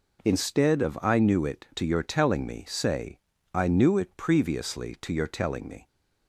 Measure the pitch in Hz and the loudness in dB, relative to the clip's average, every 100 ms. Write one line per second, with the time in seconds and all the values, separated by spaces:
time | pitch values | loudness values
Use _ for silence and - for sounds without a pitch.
0 | _ _ 110 95 - - 147 156 90 - | _ _ 0 0 0 2 2 2 -2 -2
1 | 104 113 107 98 73 - - - 85 82 | 0 4 4 4 0 -6 -14 -6 -2 -2
2 | - - 151 78 62 57 - - 117 69 | -2 0 2 0 -4 -10 -10 -4 -2 -2
3 | 55 - _ _ _ 92 90 87 143 202 | -6 -16 _ _ _ -2 2 6 4 4
4 | 90 - - 165 87 65 - - 60 - | -4 -8 0 2 2 -4 -6 -8 -10 -10
5 | - 80 78 - 85 65 52 - _ _ | -6 -4 -4 -4 -4 -4 -10 -16 _ _
6 | _ _ | _ _